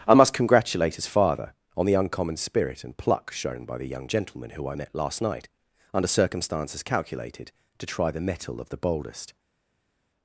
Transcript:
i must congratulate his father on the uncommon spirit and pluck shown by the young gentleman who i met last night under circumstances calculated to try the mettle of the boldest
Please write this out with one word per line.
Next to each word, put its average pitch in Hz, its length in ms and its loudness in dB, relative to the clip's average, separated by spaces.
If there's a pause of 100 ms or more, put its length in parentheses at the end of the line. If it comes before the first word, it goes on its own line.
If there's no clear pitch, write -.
i 107 60 10
must 131 200 10
congratulate 107 600 4
his - 120 -8
father 69 460 2 (240)
on 87 80 2
the 98 80 4
uncommon 90 440 0
spirit - 460 -2
and 62 140 -14
pluck - 340 0
shown 62 340 -6
by 62 120 -8
the 65 100 -6
young 65 200 -8
gentleman 73 440 -4
who 71 160 -8
i 67 80 -6
met 73 200 -10
last 73 280 -4
night 92 260 -4 (460)
under 92 140 2
circumstances 85 760 0
calculated 65 680 -6 (260)
to - 80 -8
try 80 260 -2
the 78 80 -6
mettle 90 400 -6
of 60 100 -10
the - 80 -8
boldest 76 560 -4 (920)